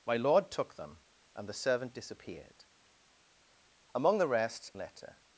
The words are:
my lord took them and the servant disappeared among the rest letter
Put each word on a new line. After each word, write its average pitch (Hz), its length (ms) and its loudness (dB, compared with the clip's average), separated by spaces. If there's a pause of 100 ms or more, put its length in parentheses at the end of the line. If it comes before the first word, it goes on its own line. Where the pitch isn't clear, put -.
my 117 120 2
lord 139 320 4
took - 260 -4
them 78 240 -14 (360)
and 101 120 -10
the 101 60 -10
servant 123 420 0
disappeared - 720 -14 (1300)
among 175 240 4
the 175 80 4
rest 113 500 0
letter - 460 -14 (140)